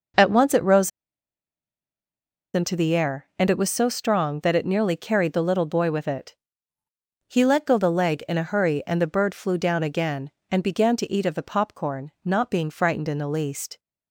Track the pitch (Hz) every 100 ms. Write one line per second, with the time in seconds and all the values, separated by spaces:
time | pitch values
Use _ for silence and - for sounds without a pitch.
0 | _ - 190 214 277 202 185 196 190 _
1 | _ _ _ _ _ _ _ _ _ _
2 | _ _ _ _ _ 180 170 170 160 165
3 | 151 135 _ - 190 185 190 - 240 -
4 | - 202 151 147 170 170 - 196 214 165
5 | - 214 170 170 165 185 156 170 170 156
6 | 151 135 - _ _ _ _ _ _ _
7 | _ _ _ 247 254 294 302 233 185 170
8 | 180 151 - 165 165 208 180 147 - 170
9 | 165 196 202 - 196 180 175 170 156 156
10 | 165 143 135 _ _ 185 190 170 220 240
11 | - 202 180 156 - 202 214 - 151 135
12 | 147 _ 180 196 240 185 156 - 170 156
13 | 151 147 143 156 147 139 - - _ _
14 | _